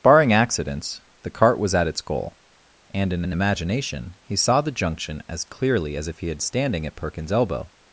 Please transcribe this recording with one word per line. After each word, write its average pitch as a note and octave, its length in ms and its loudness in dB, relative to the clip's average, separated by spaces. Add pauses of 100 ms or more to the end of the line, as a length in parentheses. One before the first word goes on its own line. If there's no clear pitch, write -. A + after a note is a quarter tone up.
Barring C#3 300 8
accidents, G#2 680 0 (220)
the F2+ 60 -6
cart A2+ 300 4
was F#2+ 160 0
at F2 120 4
its D#2 140 -4
goal; A#1+ 340 -6 (540)
and F#2+ 240 -2
in F2 100 -2
in F2+ 100 -2
imagination F#2 920 -2
he G2+ 120 -6
saw B2 240 2
the D3+ 120 -4
junction E2 560 -4
as E2+ 160 -8
clearly F#2 520 -2
as D2+ 120 -4
if E2 120 -10
he F2 80 -4
had D2+ 120 -4
standing A#2+ 460 -4
at C#2+ 100 -8
Perkins' D#2 360 -8
elbow. G2 380 -2 (240)